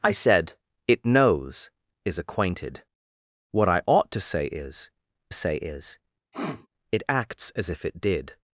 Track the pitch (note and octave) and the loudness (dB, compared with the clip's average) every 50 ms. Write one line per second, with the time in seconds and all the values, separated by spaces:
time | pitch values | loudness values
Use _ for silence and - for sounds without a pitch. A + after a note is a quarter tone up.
0 | - G#2+ G#2 - - B2 G#2 F2 E2 - - _ _ _ _ _ _ - A#2+ - | 2 0 0 2 4 4 4 4 4 -2 -10 _ _ _ _ _ _ 0 0 2
1 | - A#2 B2 C3+ C#3 A#2+ F2 C#2+ C2+ C2+ - - - - _ _ _ _ _ _ | 2 2 4 6 6 6 4 2 -2 -6 -8 -8 -8 -8 _ _ _ _ _ _
2 | _ G2+ D#2+ F2 E2 - - - G2+ F#2 F2+ - - C#2 C#2 - _ _ _ _ | _ -4 -4 -4 -8 -6 -2 -2 -2 -2 -2 -4 -8 -10 -12 -14 _ _ _ _
3 | _ _ _ _ _ _ _ _ _ _ - G#2+ G#2+ F#2+ F2 F2 - - D3 G3 | _ _ _ _ _ _ _ _ _ _ 2 2 4 4 4 2 4 4 4 4
4 | - - - A2 - - - E2 D2 - - D2+ C#2+ C2+ - - - - _ _ | 4 0 -4 -4 -2 -2 0 -2 -2 -2 -6 -8 -8 -6 -6 -6 -8 -8 _ _
5 | _ _ _ _ _ _ - - - E2+ D2+ - - D#2+ D2 C#2+ D2+ - - _ | _ _ _ _ _ _ -6 -4 -2 -2 -2 -2 -6 -8 -10 -8 -10 -10 -12 _
6 | _ _ _ _ _ _ _ - - - C#3+ - _ _ _ _ _ _ - G#2+ | _ _ _ _ _ _ _ -8 -8 -8 -8 -10 _ _ _ _ _ _ -4 -4
7 | - - C#3 C3+ A2+ _ - - - - _ - G2+ - E2 - - - _ E2+ | -2 -2 -2 -2 -2 _ -6 -6 -6 -4 _ -4 -4 -4 -6 -6 -6 -8 _ -2
8 | - G2+ F#2 D2 C2+ - - _ _ _ _ | -2 0 0 0 -4 -10 -18 _ _ _ _